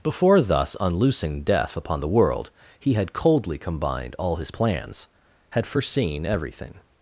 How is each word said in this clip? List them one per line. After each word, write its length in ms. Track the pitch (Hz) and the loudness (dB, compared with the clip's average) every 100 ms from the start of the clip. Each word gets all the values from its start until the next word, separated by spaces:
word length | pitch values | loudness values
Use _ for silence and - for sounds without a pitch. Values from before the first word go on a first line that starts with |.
Before 380 | 156 - 180 196 | -2 2 6 6
thus 340 | 104 73 69 - | 6 2 0 0
unloosing 640 | 95 85 131 - 80 73 | 0 2 2 2 -2 -4
death 340 | 73 92 57 - | 0 0 0 -6
upon 220 | - 78 | -6 -4
the 80 | 76 | 0
world 420 | 110 80 60 - _ - _ | 4 4 2 -8 _ -20 _
he 140 | 139 | 0
had 200 | 107 98 | 0 -2
coldly 460 | - 165 156 90 71 | 0 2 2 0 -6
combined 560 | - 80 73 65 62 - | -6 -4 -2 -4 -8 -4
all 180 | 90 82 | -4 -2
his 140 | 78 | -6
plans, 600 | - 113 78 53 - - _ _ _ _ | -2 0 0 -6 -12 -14 _ _ _ _
had 160 | 117 - | -4 -2
foreseen 600 | 143 - - 92 73 82 | -2 0 0 0 -2 -2
everything. 500 | 101 71 - 67 - _ _ | -2 -4 -10 -16 -16 _ _